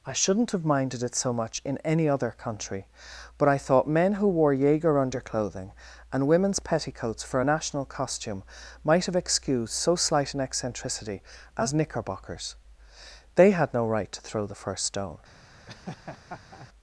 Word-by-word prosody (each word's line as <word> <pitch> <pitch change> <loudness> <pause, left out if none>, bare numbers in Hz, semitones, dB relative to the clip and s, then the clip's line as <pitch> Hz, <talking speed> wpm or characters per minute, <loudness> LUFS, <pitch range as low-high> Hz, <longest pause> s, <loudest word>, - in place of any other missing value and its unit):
I 135 - -9
shouldn't 210 - +3
have 200 -7 -3
minded 130 -4 0
it 120 0 -4
so 130 - +1
much 115 -2 -3
in 140 -1 -3
any 160 0 +1
other 125 -5 0
country, 100 -4 -8 0.5
but 145 -1 +5
I 140 - +4
thought 130 -2 +3
men 165 +7 +3
who 205 0 +2
wore 155 -5 +4
Jaeger 145 +2 +3
underclothing 110 -7 -3 0.4
and 135 +1 0
women's 185 +4 +4
petticoats 135 -8 -4
for 130 - -1
a - - +2
national 145 -1 -1
costume 115 -7 -6 0.4
might 165 +5 +4
have 190 -2 -2
excused 130 -9 0
so 170 - +2
slight 150 -6 +2
an 140 - -3
eccentricity 125 -6 -5 0.3
as - - 0
knickerbockers. 120 - -5 0.8
THEY 185 +4 +10
had 150 -8 0
no 120 -2 0
right 110 -4 -2
to - - -9
throw 105 -2 -5
the 100 - -14
first 100 -3 -5
stone." 100 -2 -4
135 Hz, 155 wpm, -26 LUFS, 115-155 Hz, 0.8 s, THEY